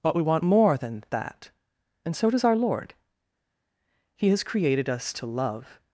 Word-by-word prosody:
But 160 0 0
we 170 - +2
want 160 +1 +1
more 200 -2 +5
than 115 -4 -9
that, - - -7 0.5
and 165 0 -4
so 225 +5 +2
does 250 0 0
our 230 -1 +5
Lord. 240 +1 -2 1.2
He 200 - +2
has 200 +1 +2
created 140 - 0
us 125 0 -4
to 125 - -9
love. 120 0 -6
160 Hz, 170 wpm, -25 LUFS, 130-205 Hz, 1.2 s, more